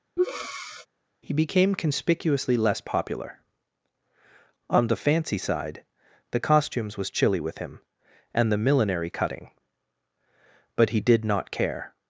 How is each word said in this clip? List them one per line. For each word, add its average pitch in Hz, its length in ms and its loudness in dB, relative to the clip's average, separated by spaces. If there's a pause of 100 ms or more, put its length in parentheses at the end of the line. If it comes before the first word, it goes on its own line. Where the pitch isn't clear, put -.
(1200)
He - 80 -8
became 180 420 2
conspicuously 147 840 0
less 107 240 2
popular - 580 -4 (1300)
on 120 180 4
the - 80 2
"fancy" 151 420 0
side, 78 460 -4 (480)
the 123 80 0
"costumes" 123 580 0
was 98 120 -4
chilly 98 300 2
with 78 200 -6
him 80 200 -10 (560)
and 113 160 2
the 104 60 2
"millinery" 104 520 2
cutting. - 420 -6 (1200)
But 113 160 4
he 113 80 0
did 110 260 4
not 107 280 -2
care. 80 420 -4 (160)